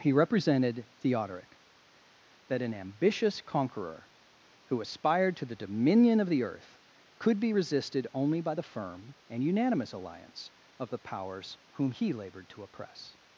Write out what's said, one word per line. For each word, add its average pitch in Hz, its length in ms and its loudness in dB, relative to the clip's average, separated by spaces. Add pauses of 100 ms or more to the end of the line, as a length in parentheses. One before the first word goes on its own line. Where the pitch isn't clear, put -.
He 147 100 4
represented 135 720 4 (140)
Theodoric, 104 600 -2 (880)
that 127 140 -2
an 120 120 -4
ambitious 110 680 0
conqueror, 110 680 -4 (560)
who 120 160 -2
aspired 175 560 0
to - 80 -6
the 117 100 -10
dominion 160 640 4
of 202 80 2
the 147 160 2
earth, - 360 -10 (380)
could 214 220 2
be 226 140 0
resisted 139 640 0
only 147 280 0
by 160 140 -4
the 165 80 -6
firm 101 520 -10 (140)
and 117 140 -4
unanimous 190 500 0
alliance 90 580 -14 (280)
of 127 100 -8
the 120 100 -8
powers 95 600 -10 (140)
whom 135 180 -2
he 185 220 -2
labored 95 360 -10
to 104 140 -16
oppress. - 560 -16 (180)